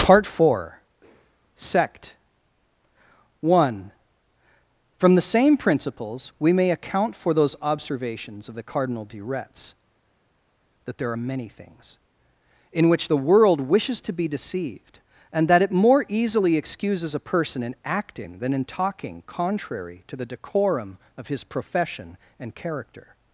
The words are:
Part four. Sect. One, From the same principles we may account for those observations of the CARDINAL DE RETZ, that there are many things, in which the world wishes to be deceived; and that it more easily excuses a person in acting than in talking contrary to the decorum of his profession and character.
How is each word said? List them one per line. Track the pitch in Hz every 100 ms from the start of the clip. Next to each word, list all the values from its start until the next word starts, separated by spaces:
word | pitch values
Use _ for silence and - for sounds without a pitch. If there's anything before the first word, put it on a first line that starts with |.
Part | - 196
four. | 202 - 160 107 82 - _ _ _ _ _ _ _
Sect. | _ - 185 123 - - _ _ _ _ _ _ _ _ _ _ _ _ _
One, | 156 180 139 104 98 _ _ _ _ _ _ _ _ _ _ _
From | 180
the | 180
same | - 226 277 285
principles | - 147 143 - 107 127 - _
we | 156
may | 185 185
account | 165 - 196 220
for | 208 175
those | 156 143 -
observations | 147 151 - 131 123 113 - 104 104
of |
the | 113
CARDINAL | - 147 127 117
DE | 104 107
RETZ, | 104 131 - - - _ _ _ _ _ _ _ _ _ _ _
that | - -
there | 123
are | 117
many | 120 135 110
things, | - - - - - _ _ _ _ _ _ _
in | 165 165
which | 165 -
the | 147
world | 135 202 214 151
wishes | 131 202 - 233
to | -
be | 175 160
deceived; | 147 - 185 156 - _ - _ _ _
and | 165 160
that | 175
it | 190
more | 185 220 277 214
easily | 214 233 220 185 160
excuses | - - 202 190 160
a | 143 -
person | 180 151 135
in | 120 131 -
acting | 185 - - 90 90
than | 123
in | 139 127
talking | - 190 - 117 85 -
contrary | - 175 208 - 113 87 90 -
to | 131
the | 120
decorum | 127 - 196 202 143 101 92 _ -
of | 120
his | 139
profession | - 135 - 180 170 - 87 90 _ _
and | 123 -
character. | 170 147 117 - - _ _